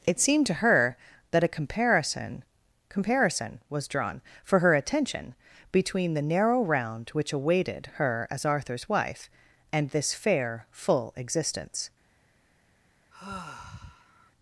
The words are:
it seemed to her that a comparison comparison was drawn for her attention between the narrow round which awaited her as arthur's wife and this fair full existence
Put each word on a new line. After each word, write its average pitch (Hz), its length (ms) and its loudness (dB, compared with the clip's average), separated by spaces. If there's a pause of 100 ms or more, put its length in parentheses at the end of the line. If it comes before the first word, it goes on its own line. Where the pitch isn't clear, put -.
it - 140 2
seemed 285 280 4
to 180 80 0
her 143 420 4 (340)
that 165 120 4
a 170 40 2
comparison 160 960 -2 (460)
comparison 196 680 0 (100)
was 143 180 -6
drawn 131 320 -4 (240)
for 190 160 4
her 170 140 6
attention 185 640 -2 (360)
between 185 440 0
the 147 60 0
narrow 208 400 2
round 117 480 -2
which 151 220 -2
awaited 143 640 0
her 117 360 0
as - 160 -4
arthur's 139 420 -2
wife - 400 -2 (420)
and 147 200 0
this - 240 0
fair 123 560 -2
full 131 460 0
existence - 720 -6 (2500)